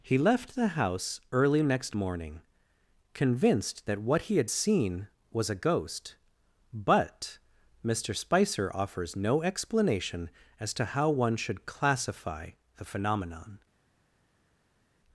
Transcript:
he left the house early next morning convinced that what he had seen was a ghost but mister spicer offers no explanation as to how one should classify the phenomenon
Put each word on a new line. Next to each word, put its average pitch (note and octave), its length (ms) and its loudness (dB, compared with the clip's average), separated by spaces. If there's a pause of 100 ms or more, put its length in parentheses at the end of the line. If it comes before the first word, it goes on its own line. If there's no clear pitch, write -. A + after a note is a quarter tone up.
he - 160 0
left A#3 380 2
the A#3 140 0
house G#2 520 -2 (100)
early C#3+ 300 4
next C3 340 0
morning E2+ 480 -4 (720)
convinced C3 760 2
that G#2 140 -2
what C3+ 220 0
he G#3 140 0
had A#2 140 2
seen G2+ 580 0 (240)
was A2 180 0
a G#2 60 -2
ghost G#2 600 -2 (580)
but - 640 0 (440)
mister A2+ 320 0
spicer E3+ 600 2
offers F#2+ 420 -4
no A2+ 260 2
explanation D#3+ 880 0 (300)
as G#2+ 140 -6
to B2 100 0
how C#3 240 0
one A#2+ 300 2
should - 280 -6
classify G2 840 -2 (260)
the - 80 -14
phenomenon G2+ 760 -4 (1500)